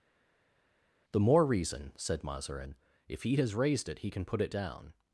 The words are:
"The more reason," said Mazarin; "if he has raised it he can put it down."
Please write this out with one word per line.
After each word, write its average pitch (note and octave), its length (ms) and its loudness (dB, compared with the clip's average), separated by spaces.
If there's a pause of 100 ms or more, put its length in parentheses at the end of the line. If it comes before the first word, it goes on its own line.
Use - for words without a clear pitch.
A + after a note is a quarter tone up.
(1120)
"The G#2 80 4
more D3 240 8
reason," E2+ 500 -2
said - 300 -4
Mazarin; C#2 500 -8 (320)
"if - 160 -10
he C3+ 140 2
has A#2+ 180 0
raised C3+ 320 0
it D#2 120 -8
he G2+ 120 -6
can F#2+ 140 -4
put G#2 180 -2
it F#2 80 0
down." E2 460 -8 (180)